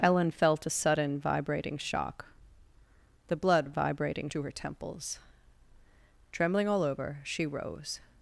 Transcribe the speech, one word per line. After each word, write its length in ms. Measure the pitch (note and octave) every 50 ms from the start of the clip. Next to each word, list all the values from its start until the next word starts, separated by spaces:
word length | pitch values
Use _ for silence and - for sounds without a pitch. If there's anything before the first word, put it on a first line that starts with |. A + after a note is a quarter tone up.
Ellen 300 | - F3+ F3+ F3+ F3 E3
felt 340 | - - E3+ D#3 D#3 D#3 -
a 60 | D#3+
sudden 480 | - - - D#3 D#3 D3+ D3 C#3+ C#3+ C#3+
vibrating 580 | C#3+ D3+ C#3+ D3 C#3+ D3 D3 D3+ - - D3
shock. 480 | D3 - - - - C#2 C2 - - - - - - - - - - - - _ - - _ _ - _ _ _ _ _
The 80 | - E3+
blood 420 | D#3+ - F#3 F3 D#3+ C#3 C#3+
vibrating 580 | C#3+ D3+ D3 C#3+ C#3+ - D3+ D3 - - - D3
to 120 | - D3+
her 100 | C#3 C#3+
temples. 640 | - - - D3 D3 - - E3 - D#3+ C#3+ - - - - - - - _ - - - - - - - - - - - - _ _ _ - _
Trembling 380 | - - E3+ E3+ F#3+ G3+ G#3 G#3
all 140 | G#3 G3
over, 340 | E3 C#3+ C3+ C3+ C3 - - C#3+ C#3
she 200 | - - - E3
rose. 540 | D3 D3 B2 - - E2 - D3 - - - - - - -